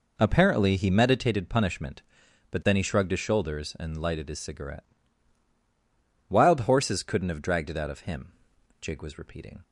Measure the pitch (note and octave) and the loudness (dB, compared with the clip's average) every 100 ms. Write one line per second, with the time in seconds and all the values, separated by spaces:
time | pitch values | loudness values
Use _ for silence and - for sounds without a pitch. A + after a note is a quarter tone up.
0 | _ - G#2+ - F#3+ A#2+ G2 F#2+ F#2+ F#2+ | _ 0 2 6 4 4 2 2 2 4
1 | B2+ B2+ B2+ G2+ F2 A#2 F#2+ - C#2 - | 4 2 0 -2 -2 -2 -2 -4 -12 -12
2 | _ _ _ _ _ F2 G2+ G2 F#2 G#2+ | _ _ _ _ _ -2 2 2 2 0
3 | F#2 F#2 - A2 D#2 D2+ D2+ - D#2+ D#2 | 0 -2 0 0 0 -6 -8 -10 -8 -4
4 | E2 D#2+ D2 D#2 - D#2 C#2+ D2 _ _ | -4 -4 -6 -10 -10 -10 -12 -12 _ _
5 | _ _ _ _ _ _ _ _ _ _ | _ _ _ _ _ _ _ _ _ _
6 | _ _ _ F#2+ D#3 D#3 A2 C3+ - F#2+ | _ _ _ 6 6 4 2 2 2 -4
7 | - G#2 F2+ D2+ E2 F2 D#2+ D#2 D2 C#2+ | -2 -2 -2 -4 -2 -2 -2 -4 -6 -6
8 | - C#2+ A#1+ _ _ _ _ _ - C#2 | -8 -8 -10 _ _ _ _ _ -10 -8
9 | D#2 - - - - - _ | -10 -14 -16 -16 -16 -18 _